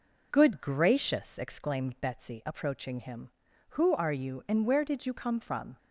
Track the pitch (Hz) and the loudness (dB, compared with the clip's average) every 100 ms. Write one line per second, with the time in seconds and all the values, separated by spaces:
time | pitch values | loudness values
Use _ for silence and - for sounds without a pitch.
0 | _ _ _ 277 302 165 - 139 175 277 | _ _ _ 6 6 6 -4 4 4 4
1 | - 98 - - 127 - 147 135 131 123 | 2 -4 -4 -6 -6 -6 -4 -2 -4 -2
2 | 135 120 - 113 - - 147 139 - 127 | -4 -4 -8 -8 -8 -4 -4 -4 -6 -8
3 | 127 120 131 _ _ _ _ - 349 339 | -8 -12 -14 _ _ _ _ 0 2 2
4 | 160 143 131 131 - 214 220 277 294 277 | 0 -2 -4 -6 -2 0 2 2 0 -4
5 | 254 247 240 233 - 120 117 131 _ | -4 -4 -4 -4 -4 -6 -6 -16 _